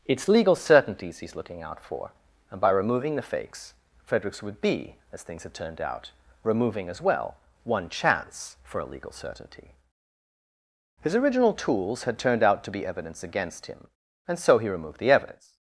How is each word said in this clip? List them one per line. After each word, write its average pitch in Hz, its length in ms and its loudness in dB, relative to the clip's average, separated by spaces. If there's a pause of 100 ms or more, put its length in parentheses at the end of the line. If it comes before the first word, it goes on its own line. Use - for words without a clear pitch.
It's 131 200 0
legal 190 280 6
certainties 110 640 4
he's - 160 -14
looking 85 260 -12
out 80 180 -10
for, - 320 -10 (380)
and 98 100 -12
by 95 120 6
removing 123 440 0
the 131 60 -2
fakes - 520 -10 (300)
Fredericks 104 380 -4
would 104 180 -12
be, 143 360 -2 (180)
as - 80 -14
things 85 220 -14
had 82 100 -14
turned 82 260 -10
out, 67 320 -8 (320)
removing 107 460 0
as 90 120 -10
well 110 360 -2 (280)
one 104 220 0
chance - 760 -2
for - 160 -8
a 76 60 -6
legal 65 260 -12
certainty. - 640 -14 (1300)
His 160 140 -2
original 247 380 4
tools 107 500 -2
had 117 140 -2
turned 120 240 2
out 101 220 4
to - 80 -8
be 95 140 -6
evidence 82 380 -8
against 90 440 -6
him, - 200 -16 (380)
and 170 140 -4
so 135 180 6
he 110 120 0
removed 80 300 -6
the 117 120 4
evidence." - 400 2 (280)